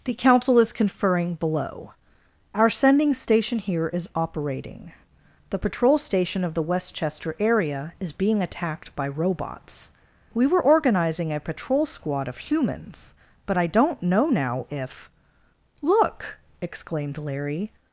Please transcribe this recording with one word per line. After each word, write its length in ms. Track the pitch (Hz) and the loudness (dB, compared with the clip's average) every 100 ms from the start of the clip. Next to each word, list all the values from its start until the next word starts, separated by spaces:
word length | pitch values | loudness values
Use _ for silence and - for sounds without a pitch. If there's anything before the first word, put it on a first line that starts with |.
"The 100 | - | -4
Council 420 | 240 254 247 254 240 | 2 4 4 6 4
is 160 | 226 | 4
conferring 640 | - 208 - 196 180 175 | 2 0 2 0 2 0
below. 580 | 170 160 151 131 - - - _ _ _ _ _ | -2 -2 -2 -4 -8 -16 -20 _ _ _ _ _
Our 160 | 202 226 | 2 2
sending 420 | - 269 277 302 | 6 4 6 4
station 460 | 269 - 220 214 233 | 0 2 2 2 -4
here 280 | 196 170 165 | -2 -2 0
is 220 | 180 165 | -2 -4
operating. 760 | 165 165 - 147 131 127 - 170 - _ _ _ _ _ | -4 -4 -4 -4 -6 -8 -14 -18 -20 _ _ _ _ _
The 80 | 190 | -4
patrol 380 | 202 - 240 294 | -4 2 4 4
station 460 | - 190 180 190 | 2 0 0 -2
of 120 | 175 | -2
the 60 | 165 | -2
Westchester 720 | 156 180 - - - - 160 - | -2 -2 -2 -4 -6 -4 -8 -2
area 540 | 214 233 156 143 151 - | 0 2 0 -4 -8 -8
is 140 | 175 | -10
being 280 | - 196 214 | -2 0 0
attacked 540 | 180 - 170 156 - | -2 -4 -6 -6 -10
by 120 | - 139 | -6 -6
Robots. 840 | 139 175 180 - - - - - _ _ _ _ | -2 -2 -2 -6 -10 -12 -12 -12 _ _ _ _
We 140 | 226 269 | 0 2
were 160 | 359 | 4
organizing 680 | 269 311 285 196 165 160 160 | 4 4 4 2 2 0 -4
a 80 | 151 | -4
patrol 460 | - 156 - 269 | -6 -8 -2 0
squad 420 | 311 - 156 139 131 | 0 -4 -4 -4 -4
of 120 | - | -8
humans, 760 | - 311 220 - - - - _ _ _ | -4 0 0 -4 -12 -16 -18 _ _ _
but 120 | - 180 | -2 0
I 100 | 170 | 2
don't 340 | 214 302 294 | 2 2 0
know 300 | 175 190 311 | 2 2 4
now 380 | 208 131 127 - | 2 0 -4 -6
if" 420 | 143 131 - - _ _ _ _ _ _ _ | -8 -8 -10 -20 _ _ _ _ _ _ _
"Look!" 540 | 294 427 - - - - _ _ | 2 4 4 0 -14 -14 _ _
exclaimed 560 | 175 - - 156 147 147 | -8 -8 -6 -4 -4 -6
Larry. 560 | 147 139 143 156 220 _ _ | -6 -4 -4 -4 -6 _ _